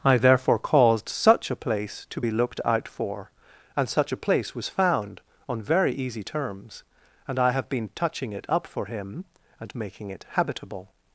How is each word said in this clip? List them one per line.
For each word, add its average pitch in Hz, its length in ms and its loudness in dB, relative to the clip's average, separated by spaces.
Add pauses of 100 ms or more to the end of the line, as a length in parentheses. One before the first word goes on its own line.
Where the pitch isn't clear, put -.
I 131 140 6
therefore 127 400 6
caused 117 520 4
such - 420 4
a 127 40 0
place 107 540 -4
to - 100 -8
be 117 120 0
looked 117 340 0
out 113 240 0
for, 101 420 -6 (460)
and 135 140 0
such - 220 0
a - 40 -2
place 156 380 0
was 117 140 -6
found 117 520 -2 (280)
on 117 140 -4
very 151 320 0
easy 120 300 -6
terms, 113 600 -8 (440)
and 131 120 -2
I 127 120 4
have 127 180 -2
been 113 260 -4
touching 131 380 -4
it 101 160 -8
up 170 180 0
for 110 180 -6
him 104 380 -8 (360)
and 117 140 -12
making 104 360 -8
it 95 220 -12
habitable. 101 580 -4 (240)